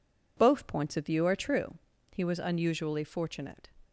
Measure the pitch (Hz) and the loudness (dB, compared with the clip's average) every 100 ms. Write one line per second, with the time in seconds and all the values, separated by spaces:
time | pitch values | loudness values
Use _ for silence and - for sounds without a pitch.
0 | _ _ _ - 233 285 - 156 147 - | _ _ _ 6 6 6 0 -4 -2 -4
1 | 147 156 170 196 - 254 - - _ _ | -2 0 2 0 0 -2 -2 -12 _ _
2 | _ - 175 175 175 170 165 160 156 151 | _ -4 -2 -2 -2 0 0 -2 -4 -4
3 | 151 - 165 - 139 - - - - | -4 -6 -6 -6 -12 -14 -20 -20 -20